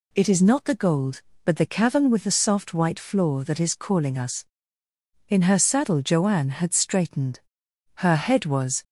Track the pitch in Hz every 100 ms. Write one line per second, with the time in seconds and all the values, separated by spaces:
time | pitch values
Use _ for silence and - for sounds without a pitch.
0 | _ - 196 180 185 269 - 240 190 147
1 | 135 135 - - - 165 160 - 233 285
2 | 277 226 208 - - 202 - 165 165 180
3 | - 202 170 135 135 156 170 - - 185
4 | 143 131 123 - - _ _ _ _ _
5 | _ _ _ 202 175 196 - 269 254 151
6 | 135 165 202 190 135 135 175 - - 196
7 | 170 - 131 123 _ _ _ _ _ -
8 | 180 156 180 262 165 135 131 - _